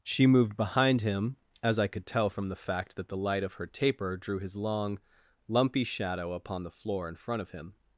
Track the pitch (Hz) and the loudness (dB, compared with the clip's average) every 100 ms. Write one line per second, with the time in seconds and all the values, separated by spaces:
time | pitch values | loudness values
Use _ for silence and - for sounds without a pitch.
0 | - - 131 131 113 104 107 131 131 127 | -4 6 8 8 6 0 0 4 4 4
1 | 107 98 113 131 _ - 117 110 101 104 | 2 0 -2 -4 _ -2 0 2 0 -2
2 | - 117 104 - 98 92 - 90 87 - | -4 0 0 0 -6 -6 -4 -4 -4 -10
3 | 92 95 98 98 95 - 87 - 139 131 | -8 -4 -2 -2 -4 -8 -12 -2 -2 0
4 | 95 92 - 95 95 101 107 107 104 101 | -4 -6 -4 -6 -6 -6 -4 -2 -4 -6
5 | _ _ _ _ - 113 135 131 117 - | _ _ _ _ -2 2 2 0 -4 -4
6 | 95 90 87 87 - 92 85 _ 107 98 | -4 -4 -4 -8 -6 -8 -8 _ -6 -4
7 | 85 82 - 117 92 - 82 - _ | -4 -10 -6 -6 -6 -12 -14 -18 _